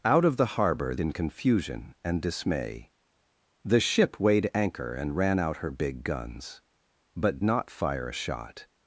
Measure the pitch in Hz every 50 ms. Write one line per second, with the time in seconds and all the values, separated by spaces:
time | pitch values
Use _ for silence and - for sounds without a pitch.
0 | - 113 131 165 170 170 135 120 131 110 - - 104 90 76 65 71 64 64 82
1 | 82 80 76 - 85 78 - - - 131 120 95 76 73 64 55 57 - - _
2 | - 87 85 85 82 87 85 - - 95 82 71 60 55 55 57 57 _ _ _
3 | _ _ _ _ _ _ _ _ _ _ _ _ _ - 113 120 - - - -
4 | 196 - - - 98 107 107 107 - 101 - 104 104 95 - - 64 60 62 64
5 | 73 73 71 87 95 98 95 92 87 80 78 - - 76 67 65 76 69 65 62
6 | 62 - 76 65 58 58 58 62 - - - - _ _ _ _ _ _ _ _
7 | _ _ _ - 107 104 73 65 101 107 113 123 - - - - 87 73 69 65
8 | 62 62 - - - - 67 57 57 57 - - - _ _ _ _